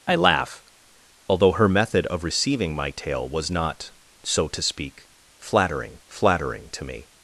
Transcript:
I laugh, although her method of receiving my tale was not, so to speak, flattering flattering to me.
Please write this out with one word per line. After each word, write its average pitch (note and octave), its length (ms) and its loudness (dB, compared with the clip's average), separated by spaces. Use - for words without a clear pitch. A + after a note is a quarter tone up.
I F#3 100 2
laugh, E3+ 480 2
although F#2+ 240 6
her G#2+ 160 4
method F#2+ 380 2
of E2+ 160 -4
receiving F2 520 -2
my C#2+ 160 -4
tale C2 380 -6
was D#2 220 -4
not, E2 420 -4
so D#2+ 260 0
to - 140 -8
speak, - 480 -8
flattering - 680 0
flattering D2+ 640 0
to - 140 -10
me. B1 240 -14